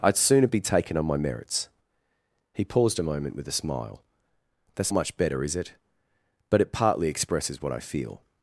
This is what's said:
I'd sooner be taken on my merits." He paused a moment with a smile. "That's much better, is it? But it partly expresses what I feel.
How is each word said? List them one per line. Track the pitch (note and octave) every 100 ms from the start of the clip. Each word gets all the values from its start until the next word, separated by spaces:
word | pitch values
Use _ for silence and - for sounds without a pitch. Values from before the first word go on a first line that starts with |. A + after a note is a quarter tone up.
I'd | F#2+ G2
sooner | - C3+ B2+
be | G#2+
taken | - F#2 - D#2+
on |
my | D#2 C#2+
merits." | D2 A#1 - - - _ _ _ _ _ _ _ _
He | -
paused | G2+ B2 A#2 -
a |
moment | D#2+ D2 C#2+
with | - C#2+
a | -
smile. | D#2 C2 A1 G1+ _ _ _ _ _ _ _
"That's | - G2
much | F#2+ D#2 -
better, | D#2+ C2+
is | D2
it? | F2 E2+ _ _ _ _ _ _ _ _
But | G#2+
it | G2
partly | - A2 - D#2+
expresses | D2 - E2 - C2+
what | C#2+
I | B1
feel. | - D2+ A#1 G1+ _ _